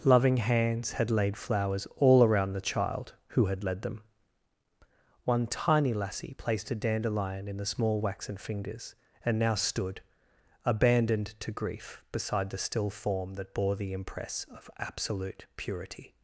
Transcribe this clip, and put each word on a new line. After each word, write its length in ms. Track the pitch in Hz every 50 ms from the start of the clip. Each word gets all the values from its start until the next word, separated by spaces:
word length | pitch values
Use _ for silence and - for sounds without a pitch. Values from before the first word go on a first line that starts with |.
| -
Loving 340 | 139 127 123 127 131 131
hands 560 | 123 104 110 120 117 117 117 117 117 117 - -
had 180 | - 120 110
laid 260 | 113 107 101 101 101
flowers 500 | - - - 113 101 98 98 98 98 - - -
all 260 | - 143 131 131 127 120
around 300 | 110 110 101 98 98 95
the 80 | 98
child 520 | - - - 113 98 90 95 - - - - _ _
who 180 | _ - 135 107
had 180 | 92 98 95 98
led 200 | 95 92 98 -
them. 180 | 107 101 104 - _ _ _ _ _ _ _ _ _ _ _ _ _ _ _ - _ _ _ _ _ _ _ _
One 200 | - 120 120 120
tiny 480 | 113 - - - - 156 151 147 127 113
lassie 400 | 104 101 98 - - - - 135 -
placed 320 | - - 113 104 - -
a 40 | 123
dandelion 720 | 107 - 113 110 110 110 113 107 107 98 95 95 98 101
in 100 | 101 98
the 100 | 98 101
small 340 | - - - 117 110 107 107
waxen 360 | 107 101 95 - - - 101
fingers 580 | 95 - - 107 101 98 - 90 - - - - _ _ _ _ _ -
and 140 | 120 113
now 160 | 110 113 113 110
stood, 480 | 101 - - - - 95 92 98 - - _ _ _ _ _ _ _ _ _ _ _ _
abandoned 680 | 127 113 104 127 120 123 120 117 110 113 107 104 - - _
to 100 | - -
grief 520 | 104 - 110 92 85 104 - - - - _ _
beside 380 | - 113 - - - 101 98 98
the 80 | 98
still 320 | 95 - - - 113 104 104
form 460 | - - - 107 98 95 92 95 98
that 180 | 98 95 -
bore 240 | _ - 101 98 101
the 160 | 95 104 95
impress 540 | 95 92 95 - - - - - - - - -
of 200 | 240 - - - - -
absolute 680 | - - - - - - 107 95 95 95 - - - _ _ -
purity. 560 | - - 98 87 90 - - - - - _ _